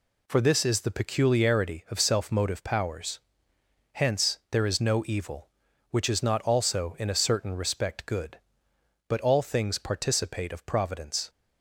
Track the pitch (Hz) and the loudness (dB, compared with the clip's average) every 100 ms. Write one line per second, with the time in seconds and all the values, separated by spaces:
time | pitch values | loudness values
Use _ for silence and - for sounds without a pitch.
0 | _ _ _ 131 123 156 127 110 113 - | _ _ _ 4 4 4 2 0 -2 -4
1 | - - 135 123 113 113 90 82 - 104 | -4 2 4 6 4 4 0 -6 -8 -2
2 | - 107 - 107 101 90 - 113 90 80 | 0 0 0 0 0 -2 -2 -2 -2 -6
3 | - - _ _ _ _ _ _ _ - | -10 -12 _ _ _ _ _ _ _ -2
4 | 139 101 - - _ 113 104 95 113 110 | 0 2 -2 -2 _ 0 2 2 2 2
5 | 113 104 - 71 - _ _ _ _ 120 | 0 -4 -4 -12 -14 _ _ _ _ -2
6 | - 107 117 110 - 120 - 98 85 - | 0 0 0 0 2 2 2 -2 -4 -4
7 | 107 95 - 113 98 92 90 - 95 - | -2 0 0 0 -2 -4 -4 -2 -4 -6
8 | - 104 76 - _ _ _ _ _ _ | -6 -6 -6 -14 _ _ _ _ _ _
9 | _ 113 123 139 135 123 104 95 - 101 | _ 0 4 2 2 -2 -2 -4 -4 -4
10 | - - 95 - 90 85 - 113 92 85 | -2 -2 -4 -6 -8 -8 -2 -2 0 -6
11 | 76 - - _ _ _ | -6 -8 -8 _ _ _